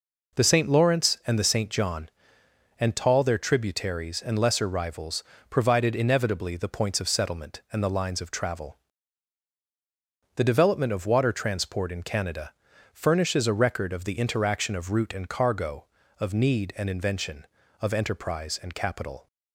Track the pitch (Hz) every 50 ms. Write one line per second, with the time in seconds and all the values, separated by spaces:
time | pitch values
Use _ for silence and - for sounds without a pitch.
0 | _ _ _ _ _ _ _ - 117 - - 165 151 139 139 147 170 170 170 165
1 | - - - _ _ - 117 107 98 - - 113 110 104 - - 104 92 85 78
2 | 80 - _ _ _ _ _ _ _ _ _ _ _ _ _ _ 120 113 101 -
3 | - 127 127 135 135 127 117 101 - - 147 127 113 101 87 - - 95 87 85
4 | 82 82 85 - - - 110 107 113 120 - - 110 95 92 90 85 85 - -
5 | 80 82 - - - _ - - _ _ - 135 110 123 120 120 117 117 113 113
6 | 117 117 131 135 123 110 104 85 92 90 85 87 - 98 - - 110 101 - -
7 | 92 - - - 101 - 87 85 76 - - - _ _ - 107 101 95 95 95
8 | 95 92 92 - 87 85 - - - 87 85 78 76 71 - _ _ _ _ _
9 | _ _ _ _ _ _ _ _ _ _ _ _ _ _ _ _ _ _ _ _
10 | _ _ _ _ _ _ _ - 120 123 117 127 170 196 202 - 139 120 104 95
11 | 87 104 117 131 131 120 - - - 113 98 90 - - - 107 95 87 87 87
12 | 85 - - 107 98 87 80 78 73 - _ _ _ _ _ - - _ _ -
13 | - 151 165 185 180 - - 147 117 117 104 101 123 120 - - 101 90 92 87
14 | 90 104 92 - 120 113 - 113 104 104 104 - - - 104 90 85 92 104 113
15 | 113 - - 95 90 - - - 127 123 117 98 90 76 73 69 _ _ _ _
16 | _ _ _ _ 110 95 98 107 123 139 131 110 98 90 - - 104 98 92 90
17 | 87 101 98 95 - - 76 73 - _ _ _ _ _ _ _ - 107 107 107
18 | 110 - 101 - - 92 85 78 78 78 - - - 90 - - - 95 85 -
19 | - 73 67 64 _ _ _ _ _ _